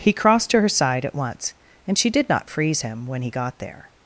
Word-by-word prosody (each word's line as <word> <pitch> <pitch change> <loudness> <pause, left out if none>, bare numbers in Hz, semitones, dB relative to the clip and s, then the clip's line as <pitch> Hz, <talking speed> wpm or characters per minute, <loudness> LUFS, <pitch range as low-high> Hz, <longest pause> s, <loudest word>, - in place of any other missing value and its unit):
He 210 - +4
crossed 220 +3 +4
to 230 - +5
her 210 - +3
side 130 -10 +2
at - - -6
once, 135 -5 -5 0.3
and 195 - -1
she 235 +4 +4
did 285 +4 +1
not - - -1
freeze 155 0 0
him 115 +1 -9
when 130 0 -7
he 125 - -5
got 125 +1 -6
there. - - -14
145 Hz, 250 wpm, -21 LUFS, 125-210 Hz, 0.3 s, to